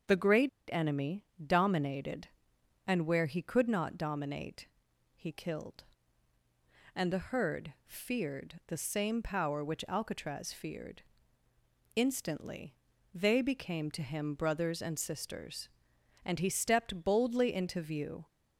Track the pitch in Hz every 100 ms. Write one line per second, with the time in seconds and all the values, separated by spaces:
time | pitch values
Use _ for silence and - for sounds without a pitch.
0 | - 190 196 214 277 _ - 170 156 143
1 | 139 196 _ - 143 175 196 175 139 135
2 | 143 - - _ _ _ _ _ - 180
3 | 160 170 160 175 - 240 240 202 151 175
4 | 151 147 143 143 - - - _ _ _
5 | _ _ 170 - 175 156 - - - _
6 | _ _ _ _ _ _ _ - - -
7 | 180 185 - 254 180 147 151 - _ -
8 | - 247 156 135 - 170 - 160 - 208
9 | 208 233 - 196 156 147 147 156 - 185
10 | 220 - 156 143 - - 160 - - -
11 | - _ _ _ _ _ _ _ _ -
12 | 262 254 - 151 - - 151 _ _ _
13 | _ 180 208 247 254 - - 165 151 -
14 | 127 151 147 143 160 156 170 165 - 156
15 | - 151 - - - - - _ _ _
16 | _ _ - 165 185 - - 233 - 185
17 | 180 208 247 240 247 185 180 180 156 151
18 | 147 - 160 _ _